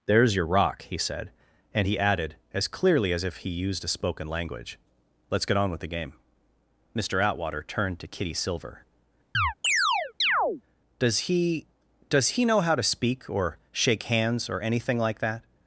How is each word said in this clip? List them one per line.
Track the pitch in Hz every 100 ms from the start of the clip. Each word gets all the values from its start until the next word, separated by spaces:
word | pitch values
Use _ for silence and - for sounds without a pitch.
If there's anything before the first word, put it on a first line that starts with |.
| -
"There's | 107 123
your | 98 82
rock," | 95 85 -
he | - 85
said. | - 78 - _ _ _ _
And | 110 95
he | 104
added, | 101 95 78 - _
as | 95 -
clearly | - 185 151 98
as | 87
if | 92 -
he | 95
used | 85 95 92
a | 87
spoken | - 92 - 78
language, | 82 80 60 57 - _ _ _ _ _
"Let's | 101
get | - 101
on | 101
with | 85
the | 85
game!" | 85 76 - _ _ _ _ _ _ _
Mister | 117 - 95
Atwater | 104 78 80 76
turned | - - 95 90
to | -
Kitty | - 90
Silver. | - - 85 58 - _ _ _ _ _ 1077 1077 831 1077 1017 1077 880 571 - - 831 679 311 _ _ _ _
"Does | 123 107
he | - 175 170 160 - _ _ _ _
does | 143 - -
he |
know | 240 214
how | 170 147
to |
speak, | - - 120 127 -
or | 104 87 - _
shake | - - 107
hands, | - 113 110 120 -
or | 95
anything | 113 117 - 120
like | 113 107
that?" | 113 110 _ _